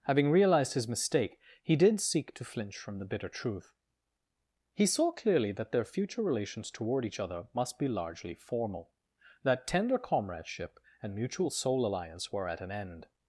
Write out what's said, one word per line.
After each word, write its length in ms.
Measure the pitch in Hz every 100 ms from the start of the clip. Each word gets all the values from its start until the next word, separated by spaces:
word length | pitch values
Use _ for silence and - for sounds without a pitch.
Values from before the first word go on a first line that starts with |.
Having 260 | - 139 143
realized 420 | 170 196 160 131
his 140 | 139 117
mistake, 520 | 110 - 151 104 - - -
he 140 | -
did 260 | 151 190 214
seek 320 | - 165 -
to 100 | -
flinch 340 | 120 - 101 -
from 200 | - 101
the 80 |
bitter 240 | 98 107 92
truth. 440 | - 123 98 - _ _ _ _ _ _ _ _ _ _
He 140 | - 202
saw 240 | - 339
clearly 420 | 339 220 165 104
that 220 | 101 110
their 100 | 123
future 380 | 107 - 196 -
relations 500 | 208 117 101 - -
toward 320 | - 113 135
each 160 | 110 -
other 280 | 92 87 -
must 240 | 120 127 -
be 120 | 139
largely 440 | 104 82 82 90
formal; 580 | 85 - 120 113 87 - _ _ _ - _
that 240 | 135 127 -
tender 300 | 180 233 254
comradeship 840 | - 143 98 85 - - 87 _ _ _
and 120 | 107
mutual 360 | 101 123 - 170
soul 360 | - 135 131 113
alliance 460 | 95 85 85 -
were 160 | 101 90
at 140 | -
an 100 | 92
end. 360 | 104 95 85 - _